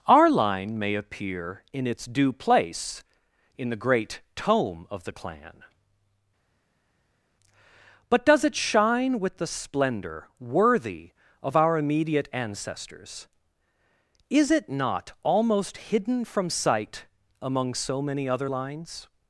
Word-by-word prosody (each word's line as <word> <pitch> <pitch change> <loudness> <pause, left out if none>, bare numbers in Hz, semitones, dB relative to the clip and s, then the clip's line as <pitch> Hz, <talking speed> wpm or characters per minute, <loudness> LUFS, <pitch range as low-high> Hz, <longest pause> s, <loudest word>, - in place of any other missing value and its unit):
Our 330 +1 +10
line 105 - 0
may 105 0 -1
appear 95 -3 -8
in 135 -2 -4
its 120 -1 -4
due 135 +2 +1
place 120 - +1 0.5
in 125 -3 -5
the 115 - -3
great 115 0 0
tome 85 -1 0
of 100 -3 -10
the - - -9
clan, - - -15 2.5
but 245 +1 +3
does 300 +1 +7
it 300 - +2
shine 240 +3 +3
with 190 0 -4
the 170 - -4
splendor 115 - -4
worthy 125 - +1 0.3
of - - -5
our 160 +1 +5
immediate 150 0 0
ancestors? 115 -5 -9 1.0
Is 295 +2 +4
it 320 -2 +2
not 135 -2 -3
almost 210 -2 +1
hidden 235 +3 -2
from 205 -4 -3
sight 105 -8 -1 0.4
among 130 -1 -2
so 135 +1 -3
many 140 -1 -3
other 130 +2 -2
lines? 135 +5 -7
135 Hz, 120 wpm, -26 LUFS, -, 2.5 s, Our